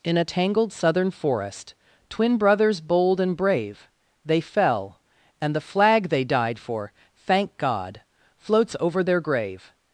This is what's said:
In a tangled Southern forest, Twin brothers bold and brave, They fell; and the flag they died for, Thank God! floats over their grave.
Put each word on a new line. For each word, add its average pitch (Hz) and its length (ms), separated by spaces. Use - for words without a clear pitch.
In 170 140
a 170 80
tangled 196 500
Southern 180 380
forest, 107 640
Twin 240 280
brothers 208 440
bold 180 380
and 185 160
brave, 147 540
They 160 160
fell; 117 600
and 151 140
the 151 60
flag 208 480
they 139 140
died 120 360
for, 107 340
Thank 196 420
God! 104 440
floats 214 420
over 170 240
their 180 180
grave. 110 520